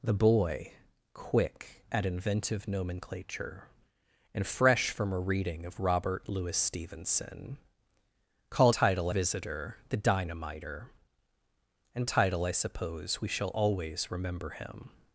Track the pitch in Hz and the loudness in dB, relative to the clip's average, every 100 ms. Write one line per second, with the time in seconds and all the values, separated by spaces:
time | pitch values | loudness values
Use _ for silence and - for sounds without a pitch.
0 | 120 101 110 113 85 67 - - _ _ | 0 4 6 6 2 -2 -8 -18 _ _
1 | _ - - 120 82 - - - _ 110 | _ -16 0 2 2 -4 -20 -20 _ -2
2 | 95 90 104 104 - 107 - 98 90 90 | 0 -2 0 0 0 -4 -2 -2 -2 -6
3 | - 95 - - - - - _ _ _ | -8 -10 -8 -8 -8 -10 -18 _ _ _
4 | _ _ _ - 98 - 131 123 - - | _ _ _ -4 -4 6 6 6 2 -2
5 | 104 92 90 95 90 80 85 - 92 90 | -2 0 0 0 0 -4 -8 -2 2 4
6 | 95 92 - 95 87 - - 87 80 82 | 2 -4 -4 -2 -2 0 -2 -4 -8 -8
7 | - - - - - 139 _ _ _ _ | -2 -2 -2 -10 -10 -12 _ _ _ _
8 | _ _ _ _ _ - 127 - 110 92 | _ _ _ _ _ 6 6 8 4 4
9 | 87 98 87 98 85 76 73 - - 107 | 0 0 0 -2 -6 -8 -8 -12 -6 0
10 | 113 95 87 82 80 76 76 73 123 _ | 2 2 0 -6 -8 -10 -10 -10 -12 _
11 | _ _ _ _ _ _ _ _ _ 123 | _ _ _ _ _ _ _ _ _ -6
12 | 120 - 98 87 90 - 104 - 85 82 | 0 2 2 2 0 -2 -4 -4 -6 -6
13 | 90 - 104 - 101 - 104 95 80 80 | -6 -6 -4 -4 -4 2 2 2 -4 -6
14 | - 90 90 87 85 - - - - - | -6 -4 -4 -4 -8 -8 -12 -12 -16 -20
15 | _ | _